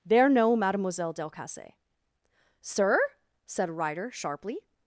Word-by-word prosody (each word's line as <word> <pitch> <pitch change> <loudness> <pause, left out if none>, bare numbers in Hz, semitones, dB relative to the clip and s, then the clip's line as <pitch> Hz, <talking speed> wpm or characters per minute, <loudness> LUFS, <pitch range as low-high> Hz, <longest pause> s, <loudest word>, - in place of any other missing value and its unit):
"There 245 +8 +7
no 235 -3 +5
Mademoiselle 190 -5 -1
Delcassé." 155 -1 -11 0.9
"Sir?" 200 -1 +2 0.5
said 190 -5 -3
Ryder 165 +7 -5
sharply. 195 - -7
195 Hz, 100 wpm, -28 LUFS, 165-225 Hz, 0.9 s, There